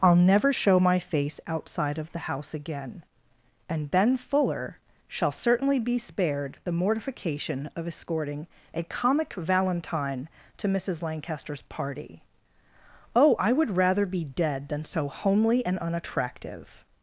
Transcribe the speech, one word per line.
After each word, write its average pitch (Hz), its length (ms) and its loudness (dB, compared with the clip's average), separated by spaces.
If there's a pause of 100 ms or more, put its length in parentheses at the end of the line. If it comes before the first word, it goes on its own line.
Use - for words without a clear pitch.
I'll 175 120 8
never 196 360 6
show 190 300 4
my 180 220 4
face 147 480 -4
outside 156 500 -4
of 156 140 -10
the 160 80 -8
house 139 340 -8
again, 143 480 -10 (680)
and 151 220 -4
Ben 220 260 4
Fuller 165 640 -2 (300)
shall - 240 0
certainly 269 480 0
be 240 180 -2
spared 143 640 -2
the 180 80 -4
mortification 170 1040 -2
of 165 100 -6
escorting 156 640 -6 (260)
a 170 120 -4
'comic 285 500 0
valentine' 165 920 -2 (300)
to 202 100 -2
Missus 185 340 -2
Lancaster's 156 600 -8
party. - 600 -8 (960)
Oh, 269 240 8
I 196 100 2
would 262 200 2
rather 185 360 4
be 175 160 -2
dead 143 460 -2
than 151 160 -4
so 147 240 -2
homely 220 560 2
and 185 160 -2
unattractive!" 135 1040 -6 (180)